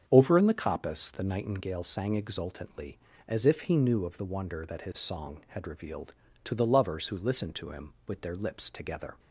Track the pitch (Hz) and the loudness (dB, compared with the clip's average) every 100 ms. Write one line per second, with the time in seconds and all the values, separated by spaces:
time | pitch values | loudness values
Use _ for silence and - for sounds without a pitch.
0 | _ 131 135 170 208 220 107 82 82 80 | _ 8 10 6 6 2 -2 -2 -2 -2
1 | - - 98 95 104 95 95 90 90 - | -4 -4 -4 -4 -4 -6 -4 -4 -4 -2
2 | 101 107 101 101 87 - - - 73 - | 0 -2 -2 -6 -6 -8 -14 -12 -14 -14
3 | _ - - 113 123 160 - 165 127 113 | _ -20 -4 4 4 4 2 2 4 2
4 | 87 - 95 95 92 82 80 82 95 - | 0 -6 -6 -6 -6 -8 -8 -10 -6 -4
5 | - 85 73 73 - 101 - 78 76 73 | -2 -4 -8 -12 -12 -10 -10 -10 -10 -10
6 | 78 - _ _ - 110 117 135 98 80 | -12 -18 _ _ -6 0 4 4 4 -2
7 | - 98 107 - 85 - 71 76 73 - | -4 -2 -2 -2 -4 -8 -10 -12 -14 -14
8 | - 98 87 90 104 - - - - - | -10 -8 -6 -4 -6 -4 -8 -6 -10 -8
9 | - - _ | -10 -14 _